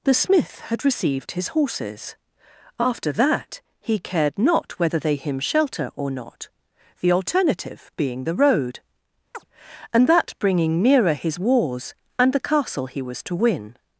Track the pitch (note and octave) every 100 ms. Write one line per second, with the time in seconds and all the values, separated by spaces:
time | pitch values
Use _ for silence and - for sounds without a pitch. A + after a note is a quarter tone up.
0 | - B3+ - F#4+ F3+ - - A3+ C#4 -
1 | D#3+ C3+ - E3+ F#3 D#4+ C#4 - G#2+ G#2
2 | - - _ _ _ - - - A#3+ -
3 | D#3 C#3 C#4+ A3+ - - _ _ - G#3+
4 | - F3+ D3 - B3+ - - - E3+ D#3+
5 | D#3 C#3+ D3+ C3+ - D4+ D4 - B2+ -
6 | C#3 C3 A#2 _ - _ _ _ _ _
7 | F3 F3 F3+ F4+ F4+ F#3 - - - -
8 | C#3 B2 C3+ F3+ C#4+ F#3+ B2+ - _ _
9 | _ _ _ - _ _ - - - A#3
10 | B3+ E4+ - - G3 F3+ D#3+ E3 A3+ C#4
11 | F#3+ D3 E3+ D#3 G3+ C4 D#3 B2 - -
12 | _ - B3+ C4 - D4+ - - C3 C#3
13 | B2+ B2 - F3 A#3 D3+ G#2 A#2 _